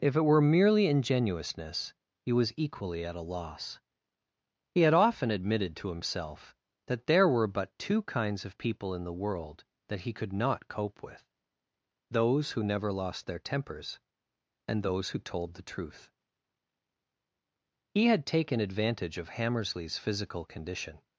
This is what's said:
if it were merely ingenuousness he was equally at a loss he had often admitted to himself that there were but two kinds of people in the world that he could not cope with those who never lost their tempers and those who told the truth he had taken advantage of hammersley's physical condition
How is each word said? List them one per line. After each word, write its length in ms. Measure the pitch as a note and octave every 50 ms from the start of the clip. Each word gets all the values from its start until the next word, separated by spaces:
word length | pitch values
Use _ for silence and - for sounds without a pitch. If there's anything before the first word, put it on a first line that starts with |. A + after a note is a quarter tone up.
if 140 | - C#3+ C3
it 100 | D#3 D#3
were 160 | D3+ D3+ D#3
merely 460 | D3 D3 D#3 F3 G3 G#3 G#3+ G#3+ G#3
ingenuousness 1040 | E3 C#3+ C#3+ B2 - C3+ B2+ B2 G#2 F2+ E2 D2+ - - - D#2+ D#2 D#2+ - - - _ _ _ _ _ _ _
he 100 | B2+ A#2+
was 200 | B2 A#2+ A2 -
equally 480 | - D#3 D3 - - G2+ F2+ E2+ E2+ E2+
at 100 | E2+ E2+
a 60 | F2
loss 580 | E2 E2+ F2 F2 E2+ E2+ E2+ - - - - - _ _ _ _ _ _ _ _ _ _ _ _ _ _ _ _ _ _ _
he 80 | F3
had 140 | E3 D#3 D#3
often 340 | E3+ G3+ A#3 A3+ - - A#2
admitted 460 | G#2+ F#2 F#2 G2+ A2 A2 G2 E2+ D#2
to 140 | - - F#2+
himself 680 | E2+ E2+ - - - G2 D#2+ D2+ - - - - _ _ _ _ _ _ _
that 180 | - B2+ A2+ _
there 220 | - D3+ F#3 G3
were 180 | E3+ B2+ A#2 A2
but 320 | G2+ F#2+ G2+ F#2+ - _
two 240 | - - - - A3
kinds 420 | G#3 - - B2 A2 G#2 G#2 G2 -
of 140 | G2 -
people 380 | - - A#2 A2+ _ - F#2+ F#2
in 80 | F2+ F2
the 100 | F2 F2
world 500 | F2+ G2 G#2 G2+ F2 D#2+ D#2 D2 - _ _ _ _ _ -
that 120 | G#2 F#2
he 120 | F2+ A#2 A2
could 200 | - A2+ G2 F#2+
not 340 | G2 A#2 C3+ B2+ - -
cope 360 | _ - - G#2 G2+ _ - -
with 220 | - - - _ _ _ _ _ _ _ _ _ _ _ _ _ _ _ _ _ _
those 420 | A2+ A#2 A2+ A#2 C3 D3 D3 -
who 120 | - - G#2+
never 280 | G2+ G2+ G#2 G#2 G#2
lost 340 | G2 F#2+ F#2 F#2 - - -
their 140 | - F2 E2+
tempers 600 | _ - C3 C#3+ C#3 - - D2+ - - - - _ _ _ _ _ _ _ _ _ _ _ _ _
and 140 | - A2+ G#2+
those 300 | G2+ G2 F#2 F#2+ F#2 -
who 80 | - -
told 340 | _ - - F2 F2 E2+ F2
the 80 | -
truth 480 | - - - - F2 D#2 - - - _ _ _ _ _ _ _ _ _ _ _ _ _ _ _ _ _ _ _ _ _ _ _ _ _ _ _ _ _ _ _ _ _ _ _ _ _ _
he 140 | G3+ A3+
had 180 | A#3 A#3 F3 C#3+
taken 340 | - - D#3+ D#3 - C3+ A2+
advantage 600 | G#2 F#2+ F#2+ G#2 G#2+ A2+ A#2 - F#2+ E2 D#2 F2+
of 100 | E2 -
hammersley's 680 | - - A2+ A#2 A#2+ A#2 G#2 - - F2+ E2 D#2+ - -
physical 440 | - A2 G#2 G2 G#2 - - F2 D#2+
condition 580 | - - - D#2+ F2 F2+ - - D#2+ D2+ D2+ _ _ _